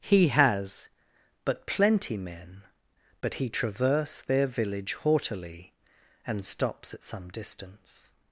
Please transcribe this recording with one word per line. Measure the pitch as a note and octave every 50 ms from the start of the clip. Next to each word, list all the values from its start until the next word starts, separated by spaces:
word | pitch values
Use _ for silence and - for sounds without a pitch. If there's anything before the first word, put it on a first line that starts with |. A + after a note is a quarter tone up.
He | - - G3+ G3 F3+ C#3+
has | A2+ D3 C#3+ B2 G#2 G2 G2 F#2+ - - - - _ _ _ _ _ _ _ _ _ _ _
but | - B2 - -
plenty | - - - G3 G#3+ A3 G3+ - - A2+
men, | G2 F#2 F2+ F2 E2+ F2 F2 F#2 G2 - - _ _ _ _ _ _ _ _ _ _
but | - A2+ -
he | - C#3 A#2
traverse | - - - A2 G2 - B2+ C3 C#3+ D#3 D3+ - - -
their | - - C3+ C3+ C#3
village | C3 A#2+ - A2 G2+ G2+ G2+ G2 - -
haughtily, | - - D3+ D#3 D3 - - A2 F#2+ F2 F2 E2+ F2 F2+ - _ _ _ _ _ _ _ _ _ _ _
and | - A2 G2+ G2
stops | - - - C3+ A#2 - _ - -
at | - - -
some | - - G2 F2+ F2+
distance. | F2+ A2 G#2+ - - - F#2+ F#2 G2 - _ - - - - - _ _ _ _